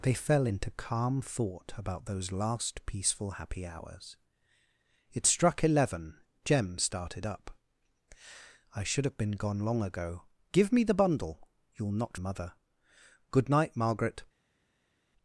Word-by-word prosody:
They 130 - +4
fell 145 -1 +3
into 100 -3 -3
calm 125 +3 -2
thought 100 -10 -5
about 95 -4 -7
those 95 -3 -5
last 110 +4 -3
peaceful 100 0 0
happy 90 +1 -10
hours. 85 -1 -14 1.0
It - - +4
struck 170 -2 +6
eleven. 120 - +2 0.2
Jem 90 -2 +2
started 90 -2 -1
up. - - -8 1.2
"I 100 - -5
should 140 +9 0
have 140 - -2
been 105 -2 -1
gone 105 0 -3
long 115 +2 0
ago. 90 -2 -7 0.3
Give 195 +4 +5
me 245 -1 +6
the 220 -1 +3
bundle. 150 - +1 0.3
You'll 105 -1 -4
not 110 +1 -3
mother. 90 -2 -7 0.8
Good 135 -1 +4
night, 150 +3 +4
Margaret." 115 -1 -1
105 Hz, 135 wpm, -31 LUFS, 95-135 Hz, 1.2 s, struck